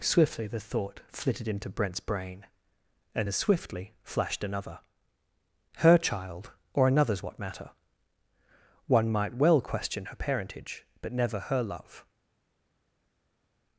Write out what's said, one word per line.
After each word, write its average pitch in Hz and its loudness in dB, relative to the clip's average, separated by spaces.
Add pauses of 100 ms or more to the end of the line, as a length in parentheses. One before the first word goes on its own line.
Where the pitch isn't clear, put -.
Swiftly - 2
the 107 -4
thought 101 -6
flitted - -4
into 101 -4
Brent's 95 -2
brain, 92 -6 (640)
and 104 0
as 98 -2
swiftly - 0 (100)
flashed - -4
another. 98 -6 (960)
Her 170 8
child, 92 -4 (240)
or 131 6
another's 131 4
what - -8
matter? 92 -8 (1200)
One 113 4
might 104 0
well 143 4
question - -6
her - -14
parentage - -6 (160)
but 110 -6
never 120 0
her 127 -2
love. - -8 (1700)